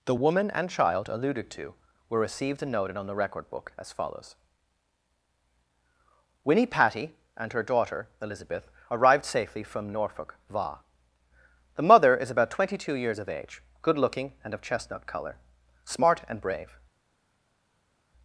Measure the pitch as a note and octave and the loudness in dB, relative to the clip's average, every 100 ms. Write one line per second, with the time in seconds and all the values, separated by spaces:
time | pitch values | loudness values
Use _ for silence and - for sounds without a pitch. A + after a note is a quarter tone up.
0 | - B2 D3 F3+ G#3 - F3+ - G#2+ F2+ | -2 2 2 2 0 -4 -4 2 2 2
1 | G#2+ A2 C3+ B2+ F#2+ - C#2+ - _ _ | -4 -4 -4 -4 -8 -12 -12 -14 _ _
2 | _ A2+ G#2 - C#3 C#3 C#3+ A2+ F#2+ F#2+ | _ -2 -2 -2 -6 -4 -4 -2 -2 -4
3 | G2 G2+ G2 - D2+ B1+ - - - - | -6 -4 -4 -4 -10 -12 -12 -16 -14 -8
4 | D#2+ - - - _ _ _ _ _ _ | -8 -8 -18 -20 _ _ _ _ _ _
5 | _ _ _ _ _ _ _ _ _ _ | _ _ _ _ _ _ _ _ _ _
6 | _ _ _ _ C3+ F#3 A#3+ - A2+ G#2+ | _ _ _ _ 2 4 4 4 2 2
7 | D#3 _ _ - A2+ A#2+ G#2+ B2 A2 D#2 | -8 _ _ -10 -6 -4 0 0 0 -4
8 | A2+ _ G#2+ G#2 - F2+ - _ - A#2+ | -10 _ -10 -10 -8 -8 -10 _ -8 4
9 | B2+ C#3+ - C3+ G2+ G#2+ G#2 A2 G#2 G#2+ | 6 6 2 -2 -2 -8 -10 -8 -6 -4
10 | G#2 - D#2 - _ G2+ E2+ D2 _ _ | -4 -6 -14 -16 _ -6 -6 -10 _ _
11 | _ _ _ _ _ _ _ - D#3 A3+ | _ _ _ _ _ _ _ -2 8 10
12 | C3+ B2 B2 A#2+ A#2 - F#3+ F#3+ - C3+ | 10 6 2 2 2 0 -2 -2 -4 -2
13 | A#2+ G#2 G2 D#2 - - _ _ D#3 D3+ | -2 -4 -6 -8 -10 -18 _ _ 0 2
14 | B2 - C#3 - A2 G#2 - A#2+ - F#2+ | 2 0 -8 -10 -10 -10 -4 -4 -4 -12
15 | - D#2 D2 - _ _ _ _ - - | -8 -8 -8 -12 _ _ _ _ -14 2
16 | C3+ - - A2+ G2 D#2 F2 - _ _ | 2 2 -4 -8 -6 -6 -10 -20 _ _
17 | _ _ _ _ _ _ _ _ _ _ | _ _ _ _ _ _ _ _ _ _
18 | _ _ | _ _